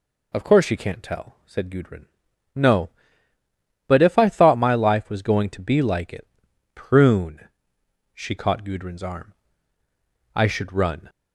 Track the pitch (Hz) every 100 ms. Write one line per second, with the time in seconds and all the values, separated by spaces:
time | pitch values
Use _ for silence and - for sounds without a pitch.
0 | _ _ _ 104 - 208 - 110 104 87
1 | - - - _ _ - 92 92 87 82
2 | - _ _ _ _ 135 135 101 82 _
3 | _ _ _ _ _ _ _ _ _ 135
4 | 175 - 214 - 165 120 120 120 107 107
5 | - 101 98 104 101 - 92 143 127 87
6 | 87 - _ _ _ _ _ - - 135
7 | 139 104 85 76 - _ _ _ _ _
8 | _ - - 104 104 98 101 95 92 87
9 | 92 87 - _ _ _ _ _ _ _
10 | _ _ _ - 107 - 95 92 90 80
11 | - _ _